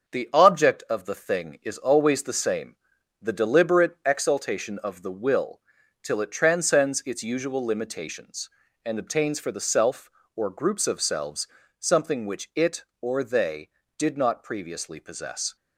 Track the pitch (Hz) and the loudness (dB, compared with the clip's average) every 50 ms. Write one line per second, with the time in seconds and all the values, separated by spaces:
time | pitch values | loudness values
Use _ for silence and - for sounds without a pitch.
0 | _ _ - 127 117 - - 151 180 202 185 147 151 135 - - - - 117 104 | _ _ -6 -6 -6 2 6 8 8 8 8 8 4 4 4 2 -4 -4 -4 -4
1 | 90 - 98 - - - 104 92 82 80 71 - _ 113 101 - - 127 143 151 | -4 -8 -10 -10 -2 -2 -2 -2 -2 -8 -14 -10 _ -10 -10 -4 2 4 4 6
2 | 147 151 143 131 - 127 117 - - 110 95 82 69 62 _ _ _ _ _ _ | 6 4 2 2 -2 -6 -6 -2 -2 -2 -2 -2 -4 -10 _ _ _ _ _ _
3 | _ _ _ _ 104 110 101 95 110 107 127 - - 160 175 180 170 170 - _ | _ _ _ _ -6 -6 -2 0 0 4 6 4 6 6 6 4 4 4 0 _
4 | _ 139 139 - - 160 143 135 - - 104 90 - - 101 98 - 101 92 90 | _ -2 0 0 2 0 0 0 0 -4 -6 -6 -6 -8 -10 -6 -8 -8 -8 -8
5 | 90 98 92 95 110 135 127 98 78 78 - _ _ _ _ _ _ _ _ _ | -10 -10 -8 -4 0 2 2 2 0 -4 -10 _ _ _ _ _ _ _ _ _
6 | _ - 127 104 107 - - - 156 160 170 180 165 - - 143 139 139 135 - | _ -4 -4 -4 -4 -6 -2 2 2 2 2 2 0 4 4 4 4 2 -2 -6
7 | - 131 120 - - 110 123 131 131 139 131 135 123 113 107 107 113 110 - - | -6 -6 -8 -6 -6 -6 -6 -4 -4 -4 -4 -4 -2 -2 -2 -2 -4 -8 -8 -10
8 | 82 - - - - _ - - - - _ _ _ _ _ _ _ 117 110 107 | -10 -10 -12 -14 -16 _ -14 -14 -14 -14 _ _ _ _ _ _ _ -6 -6 -6
9 | 92 - - 156 151 151 151 143 - 135 101 101 - - - 127 110 123 - - | -6 -4 -2 -2 0 -2 -4 -4 -6 -6 -6 -6 -6 0 2 2 2 2 0 -4
10 | - _ _ _ _ _ _ - 107 98 90 - 139 185 214 104 - 131 98 - | -16 _ _ _ _ _ _ -6 -6 -6 -4 -4 -4 -4 -2 -2 -2 -4 -2 -2
11 | - - 90 76 73 73 76 - - _ _ _ _ _ _ _ - - 180 156 | -2 -4 -2 -4 -4 -6 -8 -10 -10 _ _ _ _ _ _ _ -2 2 2 2
12 | 151 - 151 123 110 101 98 - - _ _ 151 160 170 165 - - _ _ _ | 2 -2 -6 -4 -4 -6 -8 -8 -10 _ _ 0 0 0 -2 -6 -16 _ _ _
13 | - 123 127 139 135 113 123 117 98 82 78 76 78 _ _ _ _ _ _ - | -6 -4 -2 -2 -4 0 0 0 0 0 -4 -8 -14 _ _ _ _ _ _ -2
14 | 151 156 139 143 135 120 113 - _ - 120 104 87 82 85 80 - - 80 78 | -2 -2 0 0 0 0 0 -2 _ -8 -8 -8 -8 -8 -10 -10 -10 -12 -12 -16
15 | _ - 82 - 80 62 - - - - - _ _ _ _ | _ -16 -12 -10 -10 -10 -8 -8 -8 -10 -10 _ _ _ _